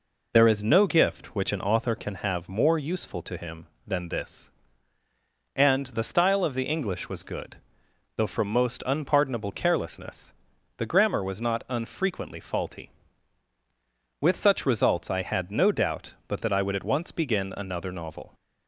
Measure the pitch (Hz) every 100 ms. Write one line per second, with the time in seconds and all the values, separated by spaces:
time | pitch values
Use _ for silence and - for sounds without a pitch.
0 | _ _ _ 117 117 104 104 165 202 165
1 | 95 - - 101 95 98 98 113 120 110
2 | - 98 104 90 87 95 143 165 143 180
3 | - 90 - 87 82 80 85 _ - 92
4 | 87 85 71 - - _ _ _ _ _
5 | _ _ _ _ _ - 139 131 135 110
6 | 110 - 185 196 170 127 127 160 113 90
7 | - 92 - 82 - - _ _ _ _
8 | _ - 107 - 104 117 123 - - 147
9 | 139 143 139 120 107 - 170 156 82 -
10 | - - - _ _ _ _ - 113 175
11 | 214 127 95 95 117 117 - 123 113 -
12 | 196 - 92 85 - 104 87 - - _
13 | _ _ _ _ _ _ _ _ _ _
14 | _ _ 151 - 202 196 139 113 123 87
15 | - 92 92 104 90 110 196 - 90 78
16 | - - _ 101 110 98 98 95 92 143
17 | 175 - 139 104 95 98 95 90 90 90
18 | 82 80 - _ _ _